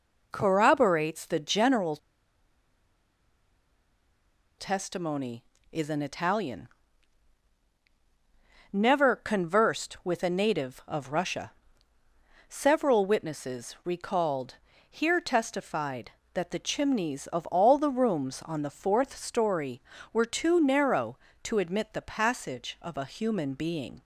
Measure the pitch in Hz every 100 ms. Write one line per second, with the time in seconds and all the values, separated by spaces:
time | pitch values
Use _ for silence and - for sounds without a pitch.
0 | _ _ _ - 208 190 233 311 220 165
1 | 156 - - 160 151 196 247 247 170 151
2 | _ _ _ _ _ _ _ _ _ _
3 | _ _ _ _ _ _ _ _ _ _
4 | _ _ _ _ _ _ - 190 - 190
5 | 165 143 127 117 _ _ _ 160 147 151
6 | 143 - 175 214 160 98 - _ _ _
7 | _ _ _ _ _ _ _ _ _ _
8 | _ _ _ _ _ _ _ 196 226 277
9 | 277 214 - 214 170 202 214 139 - -
10 | 185 170 180 180 214 175 131 - - 156
11 | 131 156 180 - 87 _ _ _ _ _
12 | _ _ _ _ _ - 277 311 294 226
13 | 196 214 160 143 131 127 - - 175 175
14 | - 185 160 135 127 - _ _ _ -
15 | 311 349 - 240 226 196 - 160 147 127
16 | - _ _ - 170 175 - - 285 254
17 | 165 139 - 170 - 175 214 285 294 254
18 | 254 160 131 - - 156 143 - 196 214
19 | 269 - - 247 220 175 139 120 _ -
20 | - 226 226 - 330 349 277 277 277 175
21 | 113 131 _ _ - 214 170 202 220 -
22 | - - 220 247 - 123 - - 170 143
23 | 135 - 220 208 139 135 160 170 113 -